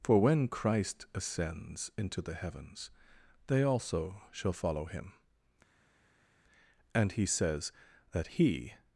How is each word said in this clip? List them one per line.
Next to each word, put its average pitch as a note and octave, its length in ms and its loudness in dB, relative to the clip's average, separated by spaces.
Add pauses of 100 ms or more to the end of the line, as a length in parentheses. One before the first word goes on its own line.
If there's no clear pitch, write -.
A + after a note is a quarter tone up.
For A2 160 8
when C3+ 280 6
Christ - 680 -2
ascends E2 840 -6
into F2+ 240 -4
the D#2+ 140 -8
heavens, D#2 540 -10 (580)
they C3+ 160 2
also G#2 580 -2 (100)
shall - 220 -2
follow D#2+ 340 -2
Him. F2+ 280 -10 (1800)
And G2+ 160 4
He G2+ 140 2
says D#2 460 0 (400)
that E2+ 160 -2
He F2+ 480 0 (220)